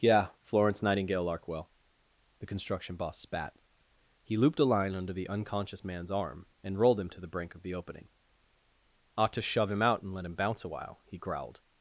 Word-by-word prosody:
"Yeah, 105 Hz, -5 st, +7 dB
Florence 105 Hz, -1 st, +3 dB
Nightingale 100 Hz, -3 st, +2 dB
Larkwell," 85 Hz, -2 st, -4 dB, 0.7 s
the -, -, -11 dB
construction 95 Hz, -2 st, -5 dB
boss -, -, -5 dB
spat. -, -, -4 dB, 0.7 s
He 110 Hz, -, -2 dB
looped 145 Hz, +8 st, +5 dB
a 145 Hz, -, +8 dB
line 100 Hz, -7 st, +3 dB
under 95 Hz, +1 st, -5 dB
the 95 Hz, 0 st, -5 dB
unconscious 100 Hz, -1 st, -4 dB
man's 90 Hz, -2 st, -7 dB
arm 100 Hz, 0 st, -3 dB, 0.2 s
and 95 Hz, +1 st, -5 dB
rolled 120 Hz, -1 st, +7 dB
him 95 Hz, -, -3 dB
to 95 Hz, -, -15 dB
the 90 Hz, -, -10 dB
brink 85 Hz, +1 st, -6 dB
of -, -, -19 dB
the 90 Hz, -2 st, -6 dB
opening. 90 Hz, -1 st, -10 dB, 1.1 s
"Ought 110 Hz, 0 st, +4 dB
to 115 Hz, -, -1 dB
shove 110 Hz, -3 st, +3 dB
him 105 Hz, +1 st, +1 dB
out 120 Hz, -2 st, +5 dB
and 95 Hz, -1 st, -8 dB
let 95 Hz, -1 st, -7 dB
him 85 Hz, -, -8 dB
bounce 100 Hz, +5 st, 0 dB
a -, -, -7 dB
while," -, -, -9 dB
he -, -, -12 dB
growled. -, -, -7 dB
100 Hz, 200 wpm, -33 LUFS, 90-105 Hz, 1.1 s, a